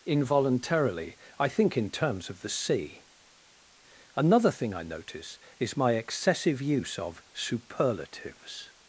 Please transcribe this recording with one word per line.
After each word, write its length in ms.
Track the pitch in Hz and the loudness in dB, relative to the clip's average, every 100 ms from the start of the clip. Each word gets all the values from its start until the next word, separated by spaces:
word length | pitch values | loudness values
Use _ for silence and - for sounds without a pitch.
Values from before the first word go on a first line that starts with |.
Involuntarily 1080 | - 147 127 143 135 127 - 165 131 87 82 - - - | 2 0 4 4 4 2 2 2 2 0 -8 -12 -20 -2
I 100 | 143 | 0
think 300 | - 208 131 | 2 2 2
in 120 | 101 | -2
terms 400 | - - 98 - | -2 -2 -2 -8
of 120 | 98 | -10
the 80 | 107 | -6
sea. 560 | - - 123 73 - - - - - - - - - - - - - | -4 0 -2 -2 -12 -20 -20 -20 -20 -20 -20 -20 -20 -20 -20 -8 0
Another 360 | 156 233 220 | 6 6 4
thing 220 | - 117 | 0 -4
I 80 | 90 | -4
notice 560 | 82 82 - - - - - - | -8 -10 -10 -12 -12 -16 -20 -6
is 200 | 120 - | -4 2
my 160 | 127 | 2
excessive 680 | 113 - - - 170 180 131 | 2 -2 0 0 2 0 0
use 360 | 139 139 85 - | 0 0 -2 -6
of 240 | 87 85 - | -8 -8 -16
superlatives. 1400 | - - 117 - - 139 98 71 - 82 - - - - - | -10 -4 -4 -6 -2 0 0 -8 -12 -14 -14 -16 -14 -16 -20